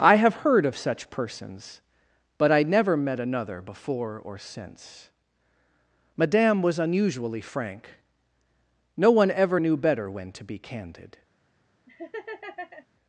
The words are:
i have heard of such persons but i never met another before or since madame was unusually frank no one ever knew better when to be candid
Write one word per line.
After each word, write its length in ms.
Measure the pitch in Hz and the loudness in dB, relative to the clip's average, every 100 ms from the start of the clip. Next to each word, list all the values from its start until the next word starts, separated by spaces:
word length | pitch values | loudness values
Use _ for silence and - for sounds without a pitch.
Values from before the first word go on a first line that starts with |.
i 140 | 160 | 6
have 220 | 214 226 - | 6 4 2
heard 280 | 302 240 | 4 4
of 100 | 143 | 2
such 360 | - 139 117 - | -2 -6 -6 -8
persons 680 | - 113 - 107 95 - - _ _ _ _ _ _ | -8 -8 -8 -14 -14 -18 -20 _ _ _ _ _ _
but 140 | 151 | 4
i 100 | 151 | 4
never 320 | 151 202 196 | 4 2 2
met 240 | 151 139 123 | 0 0 -2
another 420 | 120 127 107 90 | -4 -4 -6 -10
before 600 | 95 98 - 127 113 107 | -12 -12 -6 -6 -6 -10
or 160 | - 98 | -12 -14
since 720 | - - - 82 - - - _ _ _ _ _ _ _ _ _ _ - | -14 -14 -14 -16 -20 -20 -20 _ _ _ _ _ _ _ _ _ _ -2
madame 460 | 160 208 226 208 | 2 4 4 2
was 160 | 175 165 | 0 0
unusually 640 | 165 180 208 127 117 113 | 0 2 0 -2 -6 -6
frank 480 | - 139 110 98 - - _ _ _ _ _ _ _ _ _ - | -6 -6 -6 -10 -18 -20 _ _ _ _ _ _ _ _ _ 2
no 140 | 202 | 4
one 200 | 226 196 | 6 4
ever 300 | 185 190 180 | 2 2 2
knew 180 | 160 151 | 2 2
better 320 | 156 131 98 | 2 0 -4
when 220 | 98 92 | -10 -12
to 120 | - | -14
be 140 | 101 104 | -14 -14
candid 600 | - 120 87 82 - - _ _ _ _ _ _ _ _ 330 440 440 440 403 - 359 - _ _ | -12 -12 -12 -16 -20 -20 _ _ _ _ _ _ _ _ -14 -14 -14 -16 -14 -14 -14 -16 _ _